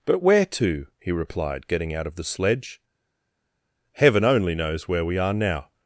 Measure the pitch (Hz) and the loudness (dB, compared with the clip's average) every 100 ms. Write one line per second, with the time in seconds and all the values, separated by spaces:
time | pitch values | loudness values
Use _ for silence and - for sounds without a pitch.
0 | - 185 175 208 190 - 101 76 67 _ | 0 2 4 4 2 0 -2 -2 -8 _
1 | - 85 78 90 76 69 - 85 80 80 | -4 -4 -4 -4 -4 -6 -4 -4 -2 -6
2 | 78 82 80 - 95 127 - - _ _ | -6 -8 -10 -2 0 0 -4 -20 _ _
3 | _ _ _ _ _ _ _ _ _ - | _ _ _ _ _ _ _ _ _ 4
4 | 139 104 110 131 90 82 80 80 - 87 | 4 6 4 2 0 -2 -4 -6 -2 -2
5 | 82 90 95 104 104 78 - _ | -2 -2 -2 0 -2 -4 -8 _